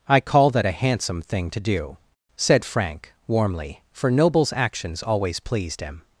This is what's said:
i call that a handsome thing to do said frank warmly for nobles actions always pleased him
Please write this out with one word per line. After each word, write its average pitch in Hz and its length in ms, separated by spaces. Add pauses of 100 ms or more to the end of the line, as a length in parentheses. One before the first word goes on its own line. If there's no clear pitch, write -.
i 139 120
call 143 320
that 120 140
a 95 60
handsome 101 500
thing 87 300
to - 80
do 90 380 (380)
said 135 300
frank 82 480 (140)
warmly 98 640
for - 200
nobles 156 420
actions 107 500
always 98 360
pleased 95 420
him 76 220 (160)